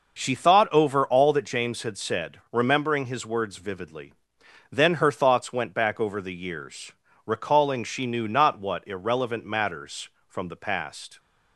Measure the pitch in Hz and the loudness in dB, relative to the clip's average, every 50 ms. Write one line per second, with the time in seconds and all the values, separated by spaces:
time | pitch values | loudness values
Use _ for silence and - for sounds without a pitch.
0 | _ _ _ - - 139 127 - - 170 185 202 220 - - 151 156 139 131 139 | _ _ _ -8 -4 -4 -4 4 6 6 8 8 6 6 4 4 4 6 4 0
1 | 135 - 123 127 143 151 143 143 107 - - 120 120 120 113 - - 120 101 - | 2 4 6 6 6 6 4 2 -2 -2 -2 -2 -2 -2 -4 -4 -6 -8 -8 -6
2 | - - 117 90 80 80 - - _ _ - 117 120 123 143 151 147 151 151 139 | -6 -4 -4 -4 -4 -6 -12 -20 _ _ 0 0 4 4 4 2 2 0 -2 -2
3 | 135 123 131 117 107 113 113 117 113 104 87 90 87 101 98 90 90 78 80 78 | -2 -6 -8 -10 -6 -4 -2 -2 -2 -4 -8 -10 -8 -8 -8 -8 -10 -12 -12 -16
4 | 73 73 _ _ _ _ _ _ _ - - - _ _ - 127 151 170 180 135 | -16 -16 _ _ _ _ _ _ _ -20 -20 -20 _ _ 0 2 2 4 4 2
5 | 156 147 131 - 143 131 127 120 - - - 123 117 90 - 120 113 107 104 - | 0 0 2 2 4 4 4 2 0 -4 -6 -6 -6 -4 -2 -2 -2 -2 0 -2
6 | 113 104 95 104 92 95 92 85 92 92 85 76 69 64 - - - - _ _ | -4 -4 -4 -6 -8 -8 -10 -8 -8 -8 -8 -10 -12 -14 -16 -18 -18 -18 _ _
7 | _ _ _ _ _ - 110 - - - 147 147 147 143 135 123 107 - - - | _ _ _ _ _ -6 -6 -6 0 2 4 4 4 2 -2 -4 -6 -8 -6 -6
8 | 131 120 117 120 113 104 107 135 151 147 - 107 98 98 90 82 - 104 98 92 | -4 -4 -4 -4 -4 -2 2 2 2 2 2 -2 -6 -4 -4 -4 -6 -8 -10 -6
9 | 90 110 120 127 127 110 117 110 73 98 107 107 107 98 82 73 73 71 - - | -2 -2 0 0 -2 -4 -4 -8 -6 -4 -2 -2 -2 -2 -4 -8 -14 -14 -14 -14
10 | - - _ _ _ _ _ 107 95 87 82 _ - 107 98 87 78 71 - - | -14 -16 _ _ _ _ _ -8 -8 -8 -10 _ -6 -6 -4 -4 -6 -8 -12 -16
11 | - - - _ _ _ _ _ _ _ _ | -18 -18 -20 _ _ _ _ _ _ _ _